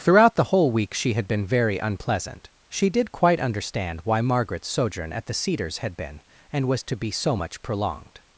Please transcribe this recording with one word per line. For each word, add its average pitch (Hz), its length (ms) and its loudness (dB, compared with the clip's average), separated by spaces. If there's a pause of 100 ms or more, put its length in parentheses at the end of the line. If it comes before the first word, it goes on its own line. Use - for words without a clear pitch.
Throughout 214 320 8
the 214 120 4
whole 170 260 4
week 110 240 0
she 123 180 0
had 104 140 -2
been 104 180 0
very 113 320 2
unpleasant. - 720 -4 (180)
She - 220 0
did 233 220 0
quite 175 280 4
understand 98 640 -4
why 110 180 2
Margaret's 117 460 -2
sojourn 92 460 -2
at - 140 -8
the 170 80 -6
Cedars 107 420 -4
had 104 180 -6
been 76 280 -10 (280)
and 139 160 -2
was 127 180 0
to 131 100 -4
be 107 160 -6
so 131 260 -2
much 85 260 -6
prolonged. 101 600 -6 (160)